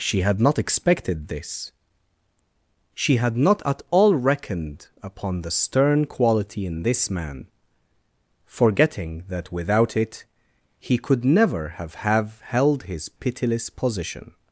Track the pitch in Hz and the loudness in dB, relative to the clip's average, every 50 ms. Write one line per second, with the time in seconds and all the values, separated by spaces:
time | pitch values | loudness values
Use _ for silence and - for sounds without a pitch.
0 | - - - 95 90 101 101 98 113 139 151 - 104 - - - _ 262 269 - | -4 -2 0 2 2 2 2 4 4 4 4 2 -2 -2 -4 0 _ 2 2 2
1 | - - 87 78 76 - - 76 - - - - - - _ _ _ _ _ _ | 0 -4 -4 -4 -6 -8 -8 -8 -8 -10 -12 -12 -14 -16 _ _ _ _ _ _
2 | _ _ _ _ _ _ _ _ _ _ _ _ _ _ _ _ _ _ _ - | _ _ _ _ _ _ _ _ _ _ _ _ _ _ _ _ _ _ _ -4
3 | - - 135 113 123 120 113 120 135 180 208 - - 143 139 - - _ - 185 | 0 2 2 2 2 0 0 2 2 2 2 2 0 -4 -4 -4 -4 _ 4 4
4 | 208 208 185 135 123 131 143 - - - 98 87 78 76 73 - - _ _ _ | 6 6 4 4 2 0 0 0 -2 -6 -6 -4 -4 -6 -10 -12 -18 _ _ _
5 | - 98 _ - - 98 90 87 80 82 - - - - - 131 139 147 147 147 | -14 -14 _ -6 -4 -4 -4 -4 -4 -4 -4 -4 -4 0 2 2 4 4 4 2
6 | 151 - - - 123 117 110 107 101 - - 101 95 90 82 82 85 113 127 - | 0 -2 0 2 4 4 4 2 0 -2 -6 -6 -4 -4 -4 -2 0 0 0 0
7 | - - 98 87 80 73 69 65 - _ _ _ _ _ _ _ _ _ _ _ | -2 -4 -2 -4 -4 -6 -8 -12 -14 _ _ _ _ _ _ _ _ _ _ _
8 | _ _ _ _ _ _ _ _ _ _ - - 123 113 101 - 151 160 - 107 | _ _ _ _ _ _ _ _ _ _ 0 2 2 4 6 4 2 2 2 -6
9 | 87 80 82 85 90 95 92 90 85 - 87 87 85 90 104 113 117 113 - 113 | -6 -6 -8 -10 -8 -6 -6 -6 -6 -6 -6 -6 -2 0 2 2 2 2 2 -2
10 | 113 - - - - _ _ _ _ _ _ _ _ _ _ _ - - 127 117 | -2 -2 -6 -20 -20 _ _ _ _ _ _ _ _ _ _ _ -2 0 0 0
11 | - - 135 120 117 131 151 202 233 180 120 85 78 78 85 - 87 82 - - | 2 0 0 2 4 2 4 4 4 2 0 -4 -6 -6 -6 -8 -10 -10 -10 -4
12 | - 107 107 110 107 107 107 _ - - - 120 139 147 147 131 - 90 90 78 | 0 2 2 2 0 -2 -10 _ -10 -2 0 2 4 2 2 0 -4 -8 -8 -8
13 | - - _ _ - 127 120 - 123 120 117 117 - - _ - - 127 110 98 | -8 -12 _ _ -4 -4 -2 0 0 0 0 -2 -4 -10 _ -2 -2 -2 -2 -2
14 | 82 - - - - - _ _ _ _ | -6 -6 -8 -12 -14 -16 _ _ _ _